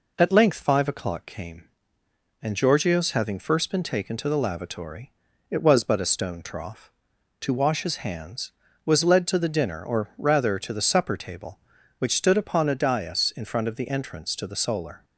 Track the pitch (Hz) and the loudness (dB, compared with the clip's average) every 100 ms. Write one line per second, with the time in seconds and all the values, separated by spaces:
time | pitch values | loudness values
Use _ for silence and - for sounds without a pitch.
0 | _ - 175 190 226 - - 139 139 - | _ 2 6 8 6 4 2 2 2 -2
1 | 107 85 - - 85 82 - _ _ _ | -4 -4 -8 -10 -10 -12 -20 _ _ _
2 | _ _ _ _ 110 101 131 147 175 175 | _ _ _ _ -6 2 4 4 4 2
3 | 170 120 110 95 - 160 - 185 170 110 | 0 0 -2 -4 -2 -2 0 -4 -2 -4
4 | - 117 147 147 113 85 90 - 80 80 | -4 -6 -2 0 -2 -4 -8 -10 -10 -12
5 | 131 _ _ _ _ - 156 131 - 104 | -16 _ _ _ _ 2 6 6 4 0
6 | 90 - 92 87 - 80 85 117 - _ | 0 -2 -4 -6 -10 -10 -10 -12 -20 _
7 | _ _ _ _ - 123 143 156 175 - | _ _ _ _ -4 0 0 0 -4 -6
8 | 110 85 78 117 - _ _ _ - 151 | -6 -6 -10 -12 -14 _ _ _ 0 2
9 | 170 185 180 180 165 156 110 80 - 117 | 6 4 4 -2 0 0 -2 -4 -2 -2
10 | 104 - 147 151 123 95 - 107 - 185 | -2 -2 2 4 2 -2 -4 -4 2 0
11 | - 98 - 87 82 - _ _ _ _ | 0 -6 -6 -12 -14 -18 _ _ _ _
12 | 127 - - 196 - 165 151 135 139 120 | -2 2 4 2 2 0 0 2 0 0
13 | 85 - - - 107 120 110 113 120 139 | -2 -4 -4 -4 -4 -2 -2 -4 -4 -4
14 | 131 82 78 - 92 98 - 104 82 - | -4 -10 -8 -8 -6 -4 -2 -2 -4 -14
15 | _ | _